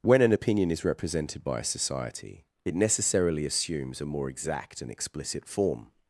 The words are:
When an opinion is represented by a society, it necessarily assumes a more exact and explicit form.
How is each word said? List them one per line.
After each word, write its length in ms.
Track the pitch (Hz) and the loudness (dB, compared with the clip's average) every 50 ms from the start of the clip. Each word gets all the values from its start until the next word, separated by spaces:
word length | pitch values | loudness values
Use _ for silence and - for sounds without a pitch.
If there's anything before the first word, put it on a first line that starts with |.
| - | 8
When 200 | 107 127 131 123 | 8 8 8 8
an 100 | 113 | 6
opinion 380 | 107 - - 120 104 104 95 85 | 6 4 4 0 2 2 2 2
is 120 | 82 - | 0 0
represented 600 | - 87 76 - - 82 82 82 76 73 - 71 | 0 -2 -2 -2 -4 -4 -2 -2 -4 -4 -8 -8
by 160 | - 67 64 57 | -6 -4 -4 -4
a 60 | - | -4
society, 800 | - - - - - 71 65 60 58 - - - 50 50 50 _ _ _ _ _ | -6 -4 -4 -4 -4 -4 -4 -6 -8 -10 -12 -14 -14 -16 -18 _ _ _ _ _
it 80 | 92 78 | -4 2
necessarily 720 | 87 107 107 - - - - - 98 90 85 80 76 76 | 2 4 4 4 0 0 0 2 2 2 2 2 0 -2
assumes 560 | 71 - - - - 85 73 67 65 65 - | -2 -2 -4 -4 -4 -4 -4 -4 -6 -8 -8
a 40 | 73 | -6
more 220 | 73 73 71 69 67 | -6 -4 -4 -4 -6
exact 540 | 65 - - 78 76 67 - _ - - | -6 -6 -4 -4 -4 -4 -6 _ -14 -12
and 80 | - 58 | -12 -12
explicit 580 | 57 - - - - 73 73 - - 71 - - | -8 -10 -10 -10 -8 -10 -8 -8 -8 -8 -10 -6
form. 420 | - 101 101 87 69 58 52 - _ _ _ | -2 0 0 0 0 -4 -8 -18 _ _ _